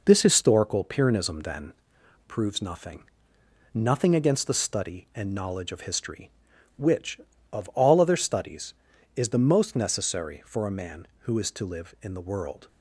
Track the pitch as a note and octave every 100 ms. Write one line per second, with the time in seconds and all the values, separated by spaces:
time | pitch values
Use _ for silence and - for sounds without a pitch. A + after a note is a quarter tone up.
0 | - G3+ G3 - - A2 G#2+ G2+ F#2 -
1 | C3 A2 F2 D#2 D2+ D2 D2 _ _ _
2 | _ _ _ - G#2 - F#2+ F2 - D2
3 | _ _ _ _ _ _ _ A#2 A2+ C#3
4 | F3+ E3 D3 C#3 - C3 - G#2 F2+ F2+
5 | _ - G2 G2 F#2+ F#2 F2+ F2+ - F2+
6 | - - - _ _ _ _ - C#3+ D3+
7 | - - - _ _ G#2+ G2+ - C3 D#3+
8 | E3+ F3 - G#2 E2 D2+ - _ _ _
9 | _ - A#2+ B2 C3 F#3+ G#3+ B2 G#2 -
10 | - F#2 D#2+ C#2+ - A2+ G#2 F#2+ E2+ D#2+
11 | - _ - A2+ G2 - F#2+ E2 E2 _
12 | G#2 F#2 F2 G2 D#2 - - _